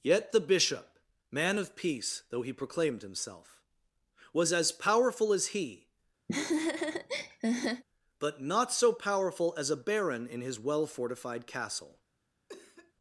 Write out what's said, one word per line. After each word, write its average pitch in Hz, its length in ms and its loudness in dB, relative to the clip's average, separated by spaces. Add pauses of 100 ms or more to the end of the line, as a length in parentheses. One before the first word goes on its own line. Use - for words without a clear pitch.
Yet 185 300 4
the 220 100 6
bishop, 160 560 0 (320)
man 180 300 0
of - 180 -4
peace - 540 -4
though 120 120 -4
he 123 120 -6
proclaimed 135 480 -2
himself, 95 600 -12 (720)
was 165 200 4
as 170 180 2
powerful 220 640 4
as 185 140 2
he, 135 400 -6 (2250)
but 147 220 -2
not 208 320 2
so 240 200 6
powerful 190 680 0
as 139 100 -2
a 151 80 2
baron 139 500 0
in 120 140 -8
his 123 180 -6
well 147 280 0
fortified 120 600 -6
castle. 107 480 -6 (1080)